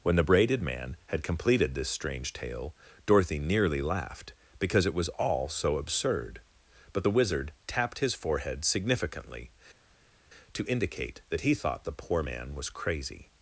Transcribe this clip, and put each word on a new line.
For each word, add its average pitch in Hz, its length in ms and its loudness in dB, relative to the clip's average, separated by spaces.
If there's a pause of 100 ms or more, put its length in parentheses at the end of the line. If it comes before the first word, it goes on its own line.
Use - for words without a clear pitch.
When 87 120 4
the 85 80 6
braided 101 420 6
man 64 340 -6 (100)
had - 160 -4
completed 85 520 2
this 67 140 -4
strange 67 440 -6
tale 62 420 -8 (300)
Dorothy 92 340 6
nearly 78 440 2
laughed, 78 500 -4 (260)
because 95 280 4
it 76 80 0
was 85 140 0
all 67 400 -2
so 73 280 0
absurd; 71 640 -2 (520)
but 95 120 -2
the 104 80 4
Wizard 90 420 2 (140)
tapped 120 320 -2
his 131 160 0
forehead 69 500 -2
significantly, 87 840 -2 (1040)
to - 120 -4
indicate 95 640 -4
that 80 120 -2
he - 120 2
thought - 300 -2
the - 80 -6
poor 82 320 -2
man 64 340 -6
was 69 140 -8
crazy. - 640 -6 (100)